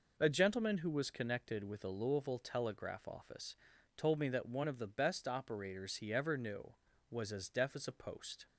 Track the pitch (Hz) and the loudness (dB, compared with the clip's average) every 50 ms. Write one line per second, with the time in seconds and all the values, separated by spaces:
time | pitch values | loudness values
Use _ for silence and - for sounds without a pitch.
0 | _ _ _ _ 151 156 139 - 185 208 208 247 220 214 208 175 156 175 151 143 | _ _ _ _ 4 4 8 8 6 6 6 2 2 2 2 2 0 0 0 0
1 | 139 - - - 127 117 120 120 _ - 113 104 101 101 104 101 - 95 95 98 | 0 -2 -2 -2 0 0 0 -2 _ -4 -4 -4 -2 -4 -6 -4 -4 -4 -2 0
2 | 113 127 143 147 135 139 127 - - - - 123 120 113 101 - - 92 92 - | 2 2 2 2 0 -2 -4 -4 -6 -4 -2 0 0 0 -2 -4 -6 -6 -6 -6
3 | - - - - - - - - - - - _ - - - - _ _ _ - | -8 -10 -10 -10 -12 -14 -14 -12 -12 -12 -12 _ -20 -20 -20 -20 _ _ _ 2
4 | - 156 160 147 151 135 123 123 - 117 120 135 147 151 135 117 117 98 101 - | 4 4 4 4 2 2 2 0 0 0 -2 -2 -2 -2 -2 -4 -6 -4 0 2
5 | 139 170 185 - - 131 123 135 131 - 120 104 98 95 95 95 95 95 - - | 2 2 2 0 -4 -2 -2 -2 -2 -4 -4 -2 -2 -4 -4 -6 -6 -6 -6 -4
6 | 113 104 107 127 143 160 156 135 117 107 101 95 - - - _ _ _ _ _ | -2 0 0 2 2 2 0 0 0 -4 -4 -6 -8 -12 -16 _ _ _ _ _
7 | _ _ 117 117 110 98 104 98 90 - _ 123 127 143 - 139 - - - _ | _ _ -4 -2 -2 -2 -4 -6 -6 -2 _ 2 2 2 0 -6 -6 -6 -8 _
8 | - - - - - - - - - _ _ | -10 -10 -8 -8 -10 -10 -12 -12 -14 _ _